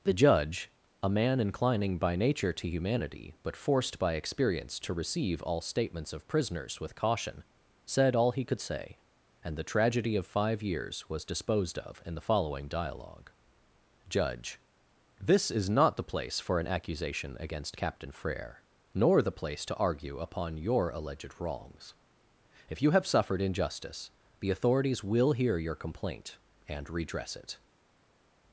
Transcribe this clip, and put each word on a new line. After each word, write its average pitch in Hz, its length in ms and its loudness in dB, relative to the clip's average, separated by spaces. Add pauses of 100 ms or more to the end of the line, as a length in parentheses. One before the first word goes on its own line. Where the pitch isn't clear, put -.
The 196 120 4
judge, 90 560 6 (320)
a 98 60 2
man 120 300 4
inclining 104 600 2
by 87 160 2
nature 101 360 2
to - 160 -4
humanity, 85 760 -4
but - 120 -4
forced - 440 0
by 87 140 2
experience 80 680 -2
to - 160 -4
receive 85 480 -2
all 82 180 -2
statements 85 500 -4
of 78 160 -12
prisoners 85 520 -2
with 78 160 -8
caution, - 480 -2 (420)
said 135 300 4
all 120 160 6
he 131 120 -2
could - 160 -2
say, - 380 -8 (460)
and 80 140 -4
the 80 60 -4
tragedy 113 520 2
of 95 100 2
five 104 380 0
years 78 440 -4
was 80 160 -6
disposed - 540 -2
of - 260 -10
in 85 120 -6
the 80 120 -8
following 76 400 2
dialogue: 65 600 -6 (800)
JUDGE: 64 480 -2 (600)
This 170 320 4
is 98 180 2
not 127 280 4
the - 120 -6
place 65 300 -4
for 90 200 0
an 78 60 0
accusation 76 760 -4
against 78 380 -8
Captain 80 320 -4
Frere, - 540 -8 (320)
nor 143 260 6
the 95 100 0
place - 340 -6
to - 100 -4
argue 73 420 -2
upon 82 400 -6
your 92 320 0
alleged 73 500 -8
wrongs. - 540 -8 (800)
If 85 100 -4
you 143 80 6
have 180 160 4
suffered 101 360 2
injustice, 95 680 -2 (300)
the 98 100 0
authorities 127 540 2
will 120 300 4
hear 113 260 2
your 80 160 -2
complaint, 80 640 -8 (280)
and 73 220 -6
redress 80 460 -4
it. - 240 -12 (920)